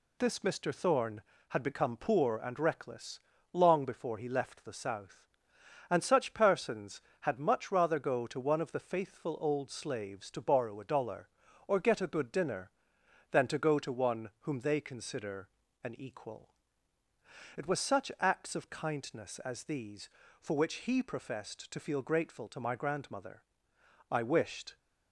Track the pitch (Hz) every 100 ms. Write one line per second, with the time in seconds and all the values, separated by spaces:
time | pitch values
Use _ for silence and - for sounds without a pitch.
0 | _ _ 240 - 202 - 156 139 185 143
1 | 113 107 _ _ _ 151 131 - 139 117
2 | - 208 127 110 123 123 156 - - 117
3 | - - _ _ _ 175 175 156 131 117
4 | 131 107 123 127 123 - - - 135 110
5 | 95 - _ _ _ _ - - - 175
6 | - 262 - - 214 165 - 110 101 -
7 | _ _ - 135 156 247 - 190 170 156
8 | 139 123 117 135 131 156 165 143 - 180
9 | 190 - 175 156 156 143 135 - 160 120
10 | 98 98 - - 135 135 117 104 104 147
11 | 117 95 - _ _ - - 196 233 214
12 | 170 160 123 190 165 98 92 _ _ _
13 | _ _ _ 156 123 147 160 147 143 123
14 | 127 113 110 _ - 135 139 151 - 123
15 | - 131 104 98 90 _ _ _ 123 113
16 | 135 - - 110 - _ _ _ _ _
17 | _ _ _ - - - 151 180 - 277
18 | - - 190 - - 170 - - 156 147
19 | - 113 104 - - 123 - 147 107 101
20 | - _ - _ - 147 160 - - 254
21 | - 139 - 110 104 - - 147 - 143
22 | 123 160 156 - 107 - 120 123 143 143
23 | - 101 98 98 _ _ _ _ _ _
24 | _ 123 117 160 117 - - - _ _
25 | _